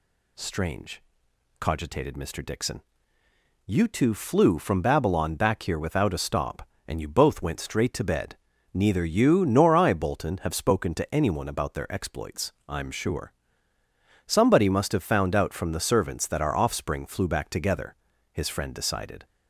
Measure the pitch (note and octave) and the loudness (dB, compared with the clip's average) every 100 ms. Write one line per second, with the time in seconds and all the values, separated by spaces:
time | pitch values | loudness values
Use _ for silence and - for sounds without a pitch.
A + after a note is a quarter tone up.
0 | _ _ _ - - - F2+ A1+ - - | _ _ _ -14 -8 -4 -4 -4 -12 -18
1 | _ _ _ _ _ _ - D#2 D#2+ - | _ _ _ _ _ _ -2 -2 -4 -8
2 | C2+ C#2 C2+ - C#2 - - C2+ _ _ | -8 -10 -10 -10 -10 -8 -8 -8 _ _
3 | _ _ _ _ _ _ - A#2 A3+ - | _ _ _ _ _ _ -2 0 0 2
4 | B2+ G#2 - F#3 E3+ D#2 - F#2+ G#2 D3 | 0 0 -2 4 4 4 0 0 2 2
5 | A2 E2+ D#2 D#2 G#2+ A2 - D#2+ D#2 F#2+ | 2 0 0 0 -2 -2 -4 -4 -2 0
6 | G2+ F2 - G2 B1+ - - _ - D#2+ | 0 0 -2 -2 -4 -8 -20 _ -10 -8
7 | D2+ D2+ D3 - F2 D#2+ - G#2+ B2 - | -2 4 4 4 -6 -6 -6 -2 -2 -2
8 | F#2 D2+ G1+ - _ _ _ F2+ G#2 F2+ | -2 -2 -4 -14 _ _ _ 2 2 2
9 | E2+ E2+ C3+ F3+ E3 A#2 E3 D#3+ F3 E2+ | 0 2 4 4 4 6 6 6 4 2
10 | D#2 C#2+ D#2+ F#2 E2+ - - F#2+ F2+ E2 | -2 -4 -6 -4 -6 -2 0 0 0 -4
11 | - D3+ C3+ D2 C#2 D2 C#2+ - - G2 | -2 0 0 0 -6 -6 -6 -6 -8 -8
12 | - - G1+ - - _ - C#3+ C3+ - | -8 -10 -12 -10 -12 _ -12 -10 -8 -6
13 | - D2 - _ _ _ _ _ _ _ | -6 -6 -10 _ _ _ _ _ _ _
14 | _ _ - - B3 F#3 G2+ F#2+ G2+ G2+ | _ _ 0 4 6 6 6 4 2 -2
15 | - G#2+ F#2 G2+ F#2 - F2 D#2+ - A#2 | 2 2 4 2 0 -2 -4 -2 2 2
16 | C#2+ B1 - D#2 D2+ D#2 A#2 - - C#2+ | 2 -6 -6 -2 0 2 0 -2 -6 -6
17 | C#2 - F#2 D#2+ - F#2+ F2+ F2 - _ | -6 -4 0 0 -2 -4 -2 -2 -6 _
18 | _ _ _ - D#2 - C#2 A#1+ - - | _ _ _ -8 -6 -6 -8 -6 -6 -6
19 | - - - _ | -10 -16 -20 _